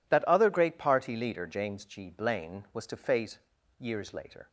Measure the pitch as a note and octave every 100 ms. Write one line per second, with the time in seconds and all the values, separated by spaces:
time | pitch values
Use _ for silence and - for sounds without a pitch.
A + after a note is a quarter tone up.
0 | _ D3 - F3+ G#3+ F3+ E3+ - D3 C3
1 | C3 A2+ A#2+ F2+ E2+ G2+ G#2 G2 - -
2 | F#2 E2+ A2 G#2+ D#2+ F#2+ G#2 A2+ - A2
3 | - B2 G#2+ - _ _ _ _ A#2+ G#2+
4 | F#2 G2 - - -